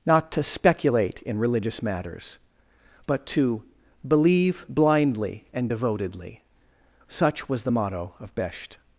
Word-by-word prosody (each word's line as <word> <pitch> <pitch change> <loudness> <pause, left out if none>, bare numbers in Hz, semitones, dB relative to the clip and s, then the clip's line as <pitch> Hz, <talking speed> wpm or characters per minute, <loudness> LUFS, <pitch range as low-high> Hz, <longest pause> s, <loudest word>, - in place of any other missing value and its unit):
Not 160 0 +4
to 155 - 0
speculate - - +2
in 105 - -5
religious 115 -1 -1
matters, 90 -6 -7 0.7
but 140 -1 -2
to 120 -7 +1 0.5
believe 180 +4 +4
blindly 145 -9 +2
and 125 -1 -3
devotedly, 105 -7 -4 0.7
such 150 - 0
was 130 -4 -2
the 130 - -2
motto 100 -7 -2
of - - -16
Besht. - - -7
120 Hz, 120 wpm, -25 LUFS, 105-150 Hz, 0.7 s, Not